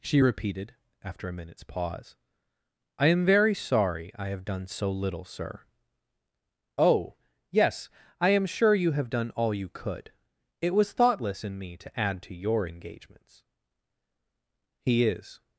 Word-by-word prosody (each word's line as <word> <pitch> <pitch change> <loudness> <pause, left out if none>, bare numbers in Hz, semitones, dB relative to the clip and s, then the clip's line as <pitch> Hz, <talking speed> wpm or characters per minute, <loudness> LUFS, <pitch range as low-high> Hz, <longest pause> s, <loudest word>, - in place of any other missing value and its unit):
She 145 - +3
repeated, 105 -6 +1 0.3
after - - -9
a - - -6
minute's 85 -1 -13
pause: 85 -2 -7 0.8
"I 145 - +6
am 175 +2 +4
very 205 +2 +7
sorry 90 - 0
I 100 -2 -6
have 95 -1 -7
done 95 -2 -5
so 95 +1 -3
little, 95 -2 -4
sir." - - -10 1.1
"Oh, - - +4 0.3
yes, - - +2 0.3
I 180 +2 +4
am 200 -1 +4
sure 210 +4 +4
you 175 -5 +2
have 145 -5 -2
done 115 -1 -2
all 115 -2 0
you 100 -2 -5
could. - - -9 0.5
It 175 +2 0
was 205 0 +3
thoughtless 200 - +2
in 100 -2 -6
me 90 -3 -10
to 95 - -10
add 100 -4 -1
to 95 - -13
your 105 +3 -1
engagements." 85 0 -16 1.4
"He 120 -1 +3
is 110 - -4
105 Hz, 150 wpm, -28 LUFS, -, 1.4 s, very